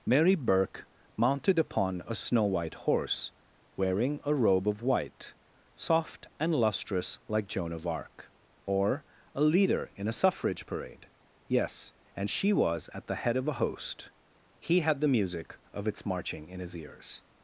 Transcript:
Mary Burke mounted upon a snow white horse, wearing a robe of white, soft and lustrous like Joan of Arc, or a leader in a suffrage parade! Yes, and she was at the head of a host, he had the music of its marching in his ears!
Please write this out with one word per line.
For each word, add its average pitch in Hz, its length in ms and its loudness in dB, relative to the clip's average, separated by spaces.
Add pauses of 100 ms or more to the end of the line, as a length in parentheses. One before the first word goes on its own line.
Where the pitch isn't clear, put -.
Mary 156 300 4
Burke 98 520 0 (280)
mounted 139 440 2
upon 95 480 0
a 117 80 -2
snow 110 300 2
white 87 280 0
horse, - 580 -2 (440)
wearing 101 500 0
a 147 80 0
robe 98 340 4
of 104 140 -2
white, 110 540 -2 (400)
soft - 520 0 (120)
and 165 160 2
lustrous 107 720 0
like 107 200 0
Joan 85 240 -2
of 82 160 -4
Arc, - 440 -6 (340)
or 98 400 0 (280)
a 139 80 -4
leader 151 540 2
in 101 120 -4
a 110 60 -2
suffrage 113 540 0
parade! 69 420 -8 (400)
Yes, - 460 -2 (220)
and 98 140 -4
she 202 240 0
was 85 400 2
at 98 140 -12
the 98 80 -2
head 117 220 0
of 131 100 -2
a 147 60 -2
host, - 580 -4 (480)
he 175 220 2
had 147 200 0
the 151 60 2
music 95 540 0 (140)
of 104 160 -2
its - 180 -6
marching 85 420 -4
in 90 120 -10
his 87 160 -6
ears! 67 480 -10 (180)